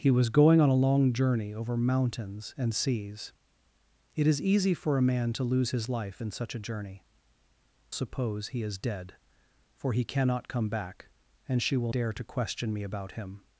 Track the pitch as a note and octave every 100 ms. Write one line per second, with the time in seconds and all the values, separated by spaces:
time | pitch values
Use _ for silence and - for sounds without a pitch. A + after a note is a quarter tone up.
0 | C#3 B2 A#2 C#3+ D3+ E3 D3 C3 C3+ C#3
1 | C3+ A#2 C3 A#2+ G#2 G#2+ A2+ A#2+ A#2+ C3
2 | B2+ A#2 G2 G#2 - - A#2+ G#2+ C#3 A#2
3 | G2+ G#2 - _ _ _ _ _ _ _
4 | _ - D3+ D3 G3 G3+ F#3+ F3 D#3 C3+
5 | B2+ B2+ A#2+ A#2 B2 B2+ B2 B2 A2+ A#2+
6 | G2+ - A2+ - A#2 A#2 G#2 A2 G2+ F#2+
7 | _ _ _ _ _ _ _ _ _ -
8 | C3 - A#2+ G#2+ G#2 B2 G#2+ F#2+ B2 G2+
9 | F2+ - _ _ _ _ _ _ C3+ A#2
10 | A#2 C#3 B2+ B2 - B2 A2 A2 F#2 -
11 | - _ _ _ - B2+ - C3 A#2+ A#2+
12 | A#2 G#2+ A#2 - A2 - A2+ G#2 G2+ G2+
13 | F#2+ - F#2+ G2+ _